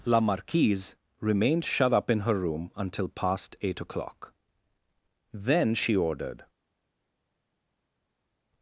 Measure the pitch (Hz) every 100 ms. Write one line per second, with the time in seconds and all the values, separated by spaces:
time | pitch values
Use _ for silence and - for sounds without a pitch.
0 | 120 117 110 95 - 170 123 98 - -
1 | _ _ 107 104 113 165 - - 127 113
2 | - 110 104 101 87 78 85 - 95 -
3 | 92 - 92 92 - - 98 87 - -
4 | 64 - - _ _ _ _ _ _ _
5 | _ _ _ 104 101 170 120 113 - 98
6 | 82 71 69 60 - _ _ _ _ _
7 | _ _ _ _ _ _ _ _ _ _
8 | _ _ _ _ _ _